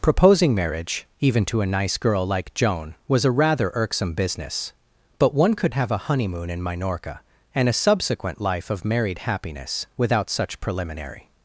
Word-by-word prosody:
Proposing 175 - +6
marriage, 85 -3 -3
even 120 -7 +3
to 110 +4 0
a 100 - 0
nice 95 0 0
girl 105 -6 +1
like 95 -1 -4
Joan, 85 -9 -1
was 130 -3 +3
a 135 - +5
rather 155 +5 +3
irksome 110 -6 -1
business, 95 -1 -3 0.5
but - - +4
one 170 +10 +5
could 190 -6 -1
have 125 -3 -1
a 105 - +2
honeymoon 95 - -3
in 85 +1 -6
Minorca 90 0 -5 0.3
and 130 -2 +3
a 120 - +3
subsequent 190 - +1
life 90 -2 -2
of 105 -3 -5
married 110 -5 -1
happiness 70 -3 -5
without - - +1
such - - -3
preliminary. 80 -6 -7
100 Hz, 170 wpm, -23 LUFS, 90-130 Hz, 0.5 s, Proposing